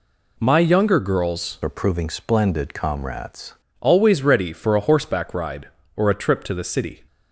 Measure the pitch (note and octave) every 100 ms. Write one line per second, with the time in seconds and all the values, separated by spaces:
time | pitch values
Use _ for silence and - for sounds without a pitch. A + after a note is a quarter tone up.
0 | _ _ _ _ A#2 D#3 E3+ F3+ G#3 E3
1 | F#2+ F#2+ F2 F2 - - E2 - G2+ E2+
2 | D#2+ - - A2 G#2 D#2 C#2 - D#2 D2
3 | C2+ A1+ A1+ - - - _ _ B2 F3+
4 | A3 E3+ C#3 B2 F2 D#2+ A2 G#2 B2 D3+
5 | - F#2 E2+ F2+ D#2+ C#2+ - _ _ -
6 | G#2+ G2 - C#3 - F2+ F2 - E2+ -
7 | _ _ _